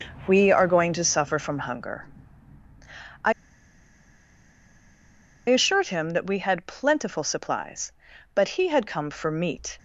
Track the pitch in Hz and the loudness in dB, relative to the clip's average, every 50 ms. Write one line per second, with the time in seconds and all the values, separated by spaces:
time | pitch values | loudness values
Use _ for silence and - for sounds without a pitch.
0 | - - - - - - 190 196 202 196 - - 185 175 180 175 170 170 165 175 | -18 -18 -18 -10 2 4 6 6 8 6 6 6 6 6 4 4 4 2 0 0
1 | 170 - - 160 147 - 156 147 - - 147 139 131 - 123 127 - 101 110 - | 0 0 2 0 0 0 -2 -4 -2 -4 -6 -6 -6 -6 -8 -8 -8 -10 -10 -10
2 | - - - - - - - - - - - - - - - - - - - - | -12 -18 -20 -20 -20 -20 -20 -20 -20 -20 -20 -20 -20 -20 -20 -20 -20 -20 -20 -20
3 | - - - - - 208 226 _ _ _ _ _ _ _ _ _ _ _ _ _ | -20 -20 -18 -2 0 0 0 _ _ _ _ _ _ _ _ _ _ _ _ _
4 | _ - - _ _ _ _ _ _ _ _ _ - - - - _ - - _ | _ -20 -20 _ _ _ _ _ _ _ _ _ -20 -20 -20 -20 _ -20 -20 _
5 | _ - - - _ _ - _ _ 240 254 247 - - 392 392 370 - 190 165 | _ -20 -20 -20 _ _ -20 _ _ 2 2 4 4 2 2 0 0 0 -2 -2
6 | 156 165 165 - - 185 196 196 - 196 185 170 - - - - - 285 311 302 | -2 0 -2 -2 -2 -2 -4 -2 0 -2 -2 -2 -4 -14 -12 -2 2 2 2 2
7 | - - - 160 147 - - 151 - - 135 104 73 73 - - - - _ _ | 0 -4 -6 -4 -4 -4 -6 -6 -4 -4 -4 -4 -6 -10 -10 -12 -12 -12 _ _
8 | _ - - - - _ _ - 196 - - - 370 359 302 285 208 - - 160 | _ -20 -20 -20 -20 _ _ 0 0 2 0 -2 0 2 2 0 0 0 -6 -6
9 | 147 147 - - - 156 156 160 175 175 - - - - - - | -6 -6 -8 -4 -4 -4 -2 -2 -2 -4 -4 -6 -10 -12 -12 -12